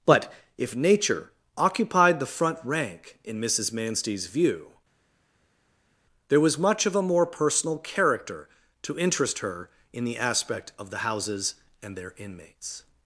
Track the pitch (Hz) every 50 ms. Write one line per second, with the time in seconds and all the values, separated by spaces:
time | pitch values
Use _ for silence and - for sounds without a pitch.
0 | _ - 147 - - - - - _ _ _ - 123 117 110 123 143 180 208 208
1 | - - 107 80 - - _ _ _ _ _ - 156 185 - - 220 - - 185
2 | 175 175 175 143 139 - - - 170 160 160 - 117 120 147 160 139 101 85 82
3 | - - - _ _ 110 113 107 113 113 - - 104 98 113 113 113 113 110 -
4 | - 117 104 95 92 87 92 143 180 - 92 80 - - - _ _ _ _ _
5 | _ _ _ _ _ _ _ _ _ _ _ _ _ _ _ _ _ _ _ _
6 | _ _ _ _ _ _ 139 147 156 160 - 147 175 202 214 214 - 208 175 202
7 | 190 185 175 175 170 170 - - 151 147 - - - 165 160 151 - - - 202
8 | 190 151 120 104 - - 92 78 73 _ _ _ _ _ _ _ - - 143 160
9 | 175 180 170 - 139 - - - - 101 87 87 90 _ _ _ _ _ - 120
10 | 120 120 117 113 120 123 113 - - - 117 113 - - _ - 101 95 101 98
11 | 110 113 110 104 95 104 104 98 95 - - _ _ _ _ _ - 104 98 92
12 | 90 92 - - 101 101 92 85 78 82 _ _ - - - - _ _ _ _
13 | _